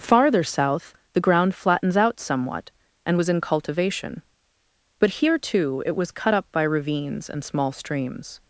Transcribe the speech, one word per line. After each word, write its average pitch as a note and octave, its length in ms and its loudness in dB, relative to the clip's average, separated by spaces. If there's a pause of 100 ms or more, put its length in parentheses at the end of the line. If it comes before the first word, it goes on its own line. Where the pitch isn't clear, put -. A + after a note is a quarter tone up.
Farther A#3+ 420 4
south - 520 -2 (180)
the F3+ 80 2
ground F3+ 320 4
flattens F3+ 420 0
out A3 240 2
somewhat, B2+ 520 -6 (340)
and F3 140 2
was E3+ 100 0
in F3 140 0
cultivation. D#3+ 800 -4 (760)
But G3+ 220 2
here, D#4+ 180 4
too, C#3 460 -2
it E3 120 -2
was F3+ 160 -2
cut A3 240 0
up G3 180 0
by D#3+ 120 0
ravines D3 640 -4
and C#3+ 160 -6
small C#3 260 -2
streams. - 760 -8